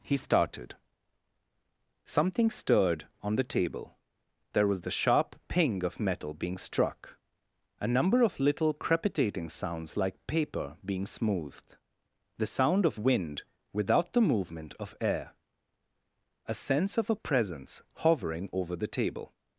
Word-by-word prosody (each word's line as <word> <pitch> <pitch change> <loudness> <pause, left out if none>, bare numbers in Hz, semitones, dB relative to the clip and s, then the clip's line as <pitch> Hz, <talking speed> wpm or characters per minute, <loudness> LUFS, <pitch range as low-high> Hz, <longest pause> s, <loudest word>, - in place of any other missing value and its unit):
He 140 - 0
started. 60 - 0 1.3
Something 185 +9 +2
stirred 90 - +2
on 105 +1 -1
the 130 - +2
table. 90 -8 -2 0.6
There 105 0 +4
was 100 -2 0
the - - -6
sharp - - +3
ping 130 - +1
of 90 - -3
metal 90 -8 -2
being 90 +4 -5
struck. - - -1 0.6
A - - -2
number 175 - +3
of 225 -10 +2
little 145 +3 +2
crepitating 145 - 0
sounds 80 0 -3
like 95 0 -3
paper 150 - -2
being 95 0 -3
smoothed. 100 - -3 0.6
The 110 - -1
sound 170 - +3
of 155 - +1
wind 100 - 0 0.3
without 105 - +2
the 245 - +4
movement 85 - 0
of - - -9
air. - - -2 1.1
A - - -2
sense 175 +11 +3
of 225 0 +1
a 225 - +3
presence 115 - -2
hovering 100 - +1
over 90 -1 -3
the - - -3
table. - - -3
105 Hz, 135 wpm, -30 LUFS, -, 1.3 s, There